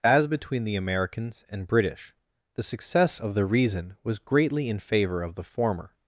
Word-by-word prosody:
As 145 +2 +7
between 145 -5 -3
the 105 -2 -2
Americans 95 +4 -3
and 95 -3 -9
British, 115 -2 +1 0.4
the - - -4
success 175 -2 +1
of 105 -2 -5
the 100 -1 +3
reason 100 -5 +1
was 110 -1 -2
greatly 145 +1 +2
in 105 -2 -2
favor 95 -3 +1
of 85 0 -8
the 90 - -9
former. 105 -2 -2
105 Hz, 180 wpm, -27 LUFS, 95-125 Hz, 0.4 s, As